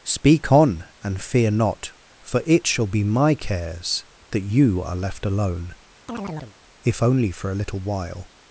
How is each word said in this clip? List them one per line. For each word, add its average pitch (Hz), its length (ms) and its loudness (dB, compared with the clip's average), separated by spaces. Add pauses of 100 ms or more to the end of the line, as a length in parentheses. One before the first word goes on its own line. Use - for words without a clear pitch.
Speak - 480 4
on 131 340 4 (180)
and 98 180 -4
fear 117 300 2
not, 107 420 0 (280)
for - 240 -2
it 165 220 2
shall 113 200 0
be 101 160 0
my 127 320 2
cares 87 680 -6 (260)
that 98 100 -2
you 101 400 4
are 82 140 -6
left 95 300 -6
alone, 92 500 -2 (1080)
if 117 180 0
only 120 300 2
for 98 200 -8
a 95 40 -4
little 101 240 -4
while. 92 520 -8 (180)